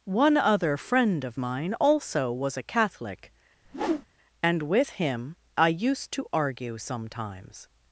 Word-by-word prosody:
One 265 +10 +5
other 200 - +3
friend 215 - +2
of 125 -1 -8
mine 130 - -3
also 285 - +2
was 135 +2 -3
a 130 - -5
Catholic, 225 -4 -2 1.1
and 170 -1 +2
with 220 - +2
him 140 - -3 0.2
I 165 - +7
used 235 +12 -1
to 275 - -4
argue 125 -7 -2
sometimes. 110 -5 -9
160 Hz, 130 wpm, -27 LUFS, -, 1.1 s, I